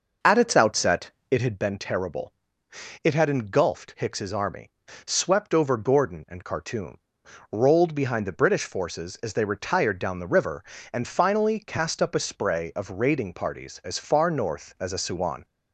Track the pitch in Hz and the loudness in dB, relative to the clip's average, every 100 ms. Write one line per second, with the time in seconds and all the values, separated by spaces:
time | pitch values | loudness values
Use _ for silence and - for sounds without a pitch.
0 | _ _ 175 220 233 143 110 - 101 85 | _ _ 4 4 6 6 4 4 2 0
1 | - _ _ 127 123 101 104 101 - 101 | -2 _ _ 0 0 -2 -4 -4 -4 -4
2 | 92 - - _ _ _ _ - - - | -2 -6 -10 _ _ _ _ -18 -18 -2
3 | 165 143 151 139 104 135 156 92 - - | 0 2 2 0 2 2 2 0 -14 -6
4 | 113 - 98 101 98 80 - _ - - | -6 -4 -6 -4 -4 -6 -18 _ -20 -20
5 | - - - 196 202 160 139 120 107 139 | -6 -4 2 0 4 2 2 0 4 4
6 | 123 85 - 90 - 80 - 113 78 - | 2 -6 -12 -14 -6 -8 -4 -6 -6 -12
7 | _ _ - - - 104 131 165 175 147 | _ _ -20 -20 -8 4 6 6 4 0
8 | 127 117 95 87 160 196 - 101 85 - | -2 -2 -4 -2 -2 0 -2 -6 -6 -6
9 | 87 - 113 120 104 101 - 185 127 92 | -10 -10 -6 -2 -2 -4 -2 0 0 -2
10 | 101 90 87 185 87 71 - - - 120 | -4 -6 0 0 0 -8 -12 -20 -8 -6
11 | 120 - 180 214 214 220 - - 160 - | -4 2 2 2 0 -2 -6 -4 -4 0
12 | 170 156 - - 101 85 82 92 98 95 | 0 0 -4 -2 0 0 -2 -6 -8 -2
13 | 127 151 98 85 87 67 67 - - - | 0 0 -4 -4 -6 -6 -14 -14 -10 -10
14 | - 151 170 151 95 76 - _ 95 92 | 0 2 2 0 -2 -4 -10 _ -6 -4
15 | - 90 87 64 - _ _ | -6 -2 -2 -4 -14 _ _